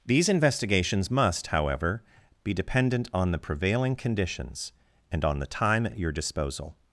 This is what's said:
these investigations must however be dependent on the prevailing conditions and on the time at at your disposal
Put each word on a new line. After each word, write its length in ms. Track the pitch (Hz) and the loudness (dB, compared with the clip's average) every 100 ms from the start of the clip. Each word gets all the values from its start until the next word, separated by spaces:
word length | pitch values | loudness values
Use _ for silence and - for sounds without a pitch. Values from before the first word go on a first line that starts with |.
these 240 | - 135 175 | 4 2 4
investigations 800 | 185 147 - 107 98 87 98 92 | 4 4 2 2 2 2 0 0
must 360 | 127 113 85 - | 2 2 0 -2
however 560 | 80 73 69 85 110 _ _ _ _ | 0 0 0 -2 -2 _ _ _ _
be 100 | 104 | -4
dependent 540 | 92 - 127 127 123 120 | -4 0 0 2 0 -2
on 180 | 92 92 | 0 0
the 60 | 82 | 0
prevailing 580 | - 76 92 117 131 | -4 -2 0 2 0
conditions 760 | 131 123 104 90 - 64 - - _ _ _ _ | -2 -2 0 -2 -4 -10 -10 -12 _ _ _ _
and 120 | 80 | 0
on 160 | 76 71 | 0 0
the 80 | 71 | -4
time 380 | - 107 110 | -2 0 2
at 100 | 113 | 0
at 100 | - | -2
your 140 | 85 | -4
disposal 640 | 76 - - 69 67 73 - _ | -4 -6 -4 -4 -6 -12 -16 _